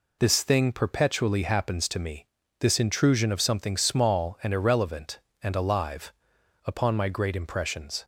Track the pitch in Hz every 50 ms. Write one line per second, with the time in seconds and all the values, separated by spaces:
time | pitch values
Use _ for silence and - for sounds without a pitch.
0 | _ _ _ _ 120 107 - - - - 139 131 131 127 117 - 117 101 - -
1 | 151 139 - - 123 110 101 101 95 92 110 101 - - 92 85 - - - 92
2 | 85 80 73 76 _ _ _ _ _ _ _ _ - 117 - - 120 107 - -
3 | - 143 135 113 113 110 101 92 - - 113 101 - 104 98 - - - - 131
4 | 123 113 101 90 85 87 - _ - 104 98 95 95 113 123 120 104 82 80 76
5 | 76 - - - _ _ _ _ - 101 92 95 92 95 104 98 82 73 71 71
6 | - - _ _ _ _ _ _ _ _ _ _ _ - - - 123 120 110 107
7 | 98 98 95 - 104 98 95 95 85 - - 95 82 - - 90 78 73 - -
8 | -